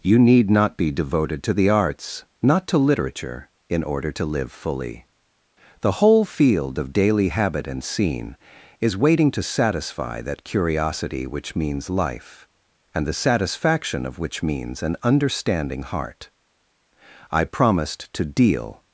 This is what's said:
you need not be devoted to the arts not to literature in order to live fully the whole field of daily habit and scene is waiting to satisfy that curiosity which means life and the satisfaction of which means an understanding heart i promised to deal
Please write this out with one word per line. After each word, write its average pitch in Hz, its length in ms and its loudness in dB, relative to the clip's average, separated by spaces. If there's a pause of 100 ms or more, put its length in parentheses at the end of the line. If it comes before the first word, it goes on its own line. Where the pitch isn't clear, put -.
you 98 140 4
need 120 320 6
not 104 280 4
be 80 140 0
devoted 78 520 -2
to 107 100 -2
the 95 160 4
arts 101 560 -2 (160)
not 160 260 2
to 165 120 0
literature 67 720 -2 (200)
in 82 140 0
order 71 300 -4
to 90 120 -4
live 71 260 -4
fully 62 540 -8 (760)
the 107 120 2
whole 220 320 6
field 78 540 2
of 67 140 -6
daily 101 360 2
habit 85 380 -2
and 69 180 -8
scene 64 520 -2 (440)
is 107 160 0
waiting 151 360 4
to 98 100 -4
satisfy 73 800 -4
that 69 220 -8
curiosity 78 840 -2
which 69 280 -10
means 73 360 -4
life 82 560 -6 (480)
and 78 120 -2
the 78 60 -4
satisfaction 120 920 -2
of 65 120 -10
which 80 240 -6
means 65 400 -4
an 82 200 -2
understanding 92 800 0
heart 69 480 -8 (1000)
i 80 140 2
promised 92 680 0
to 92 100 -2
deal 71 580 0 (120)